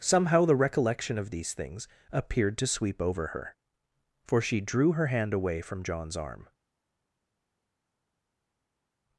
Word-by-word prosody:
Somehow 175 -2 +6
the 155 -3 +6
recollection 130 -4 +1
of 100 0 -6
these 85 -3 -5
things - - -10 0.2
appeared 110 -4 -1
to 130 - -1
sweep 105 -8 -1
over 85 -2 -2
her, - - -9 0.7
for 120 - +2
she 110 -1 -1
drew 130 - +3
her 160 -2 +1
hand 110 -5 0
away 95 -4 -1
from 95 +2 -9
John's 80 -1 -6
arm. 75 -6 -9
110 Hz, 130 wpm, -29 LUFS, 90-135 Hz, 0.7 s, Somehow